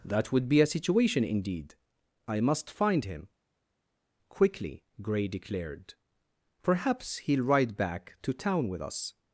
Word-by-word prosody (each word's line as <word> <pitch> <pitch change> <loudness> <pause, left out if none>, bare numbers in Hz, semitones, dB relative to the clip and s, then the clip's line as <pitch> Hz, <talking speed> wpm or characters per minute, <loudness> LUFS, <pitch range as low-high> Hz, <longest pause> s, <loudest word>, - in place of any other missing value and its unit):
That 105 +2 -1
would 130 -1 +2
be 150 +1 +8
a 150 - +7
situation, 175 - +2
indeed. 95 -8 -4 0.5
"I 105 -1 -2
must 150 +6 +1
find 200 - +1
him, 90 -7 -10 1.0
quickly," 195 0 0 0.2
Gray 105 0 -1
declared. 90 -5 -8 0.7
"Perhaps 245 - -1
he'll 135 -3 +3
ride 130 -5 +4
back 90 -3 -5
to 130 - -3
town 175 - -1
with 90 -5 -7
us." 70 - -6
125 Hz, 135 wpm, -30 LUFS, 100-155 Hz, 1.0 s, be